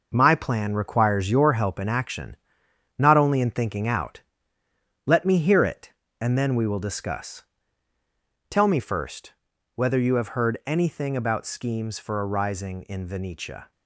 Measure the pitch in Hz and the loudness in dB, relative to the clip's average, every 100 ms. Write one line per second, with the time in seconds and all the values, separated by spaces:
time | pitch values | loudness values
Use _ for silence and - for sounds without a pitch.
0 | _ 120 139 160 - 113 104 104 101 120 | _ 4 4 4 0 -2 -2 -2 -2 2
1 | 107 101 95 123 151 117 101 92 101 120 | 4 4 2 4 4 2 -2 -2 -4 -4
2 | 123 - 60 - _ _ _ _ _ - | -4 -10 -10 -14 _ _ _ _ _ 2
3 | 143 151 147 139 120 - 113 101 110 113 | 6 6 6 2 0 0 -2 -2 -2 -4
4 | 62 - _ _ _ _ _ _ _ _ | -4 -12 _ _ _ _ _ _ _ _
5 | - 160 185 185 156 196 101 - - _ | 0 2 4 2 4 4 4 -2 -18 _
6 | _ _ 117 127 139 123 110 101 98 - | _ _ 0 0 2 0 0 -2 -4 -6
7 | 98 71 - - _ _ _ _ _ _ | -8 -8 -10 -18 _ _ _ _ _ _
8 | _ _ _ _ _ 202 208 156 - 90 | _ _ _ _ _ 2 2 2 -2 -6
9 | 65 - - _ _ _ _ - 127 131 | -6 -12 -20 _ _ _ _ -2 0 2
10 | 123 123 110 - 117 117 - 160 175 - | 2 0 -2 -2 0 -2 -2 0 0 -2
11 | 139 135 113 110 - - 123 113 110 104 | -4 -2 -2 -2 -4 -8 -4 -4 -6 -8
12 | - 104 101 101 101 95 95 92 - 95 | -6 -4 -2 -2 -2 -4 -8 -10 -8 -8
13 | 90 95 95 82 - 58 - _ | -6 -6 -8 -8 -12 -12 -18 _